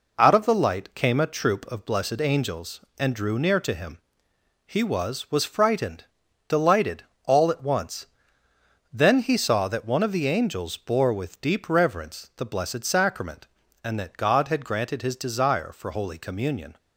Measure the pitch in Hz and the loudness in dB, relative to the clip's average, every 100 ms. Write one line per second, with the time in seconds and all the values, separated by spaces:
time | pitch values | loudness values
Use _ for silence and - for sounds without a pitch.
0 | _ - 120 208 214 220 127 95 - - | _ 6 6 6 2 2 2 -2 -8 -2
1 | 131 123 160 - 123 98 - 113 - 101 | 2 2 0 0 0 0 -6 -12 -4 -4
2 | - 117 147 143 110 85 85 - _ - | -2 -4 0 0 -2 -6 -12 -16 _ -4
3 | 135 113 104 110 165 196 - - 92 - | -4 -2 -2 0 0 0 -2 -6 -8 -14
4 | _ _ _ _ _ _ _ 202 226 101 | _ _ _ _ _ _ _ -4 0 -2
5 | 92 - - 147 - - 214 220 92 82 | -2 -6 -4 -2 -2 2 2 2 -4 -8
6 | _ _ _ _ _ 156 156 202 139 85 | _ _ _ _ _ 2 4 4 2 -6
7 | _ _ - 139 165 - 131 127 80 - | _ _ 4 4 4 0 -2 -2 -2 -12
8 | - _ _ _ _ _ _ _ _ 120 | -14 _ _ _ _ _ _ _ _ 4
9 | 160 262 233 247 - 107 95 113 107 135 | 6 6 2 0 2 2 2 -4 -2 -2
10 | 214 190 135 185 233 98 85 - - 123 | 0 -2 0 0 0 -2 -6 -10 -2 2
11 | 131 104 90 - 143 202 - 165 170 87 | 2 0 -6 -6 -4 -4 0 2 2 -2
12 | 78 - - - 120 98 87 123 - 185 | -12 -14 -18 -10 -6 -4 -4 -6 -2 0
13 | 190 - 87 76 - _ _ _ 117 110 | 0 -2 -12 -12 -20 _ _ _ -6 -4
14 | 90 - 107 127 143 151 131 107 120 135 | -6 -2 2 2 2 -4 -2 -4 -2 -4
15 | 127 127 127 113 135 113 - - 101 107 | -6 -4 -6 0 0 0 -4 -10 -8 -6
16 | 101 82 - 95 131 123 73 - _ | -6 -8 -10 -4 -4 -4 -10 -20 _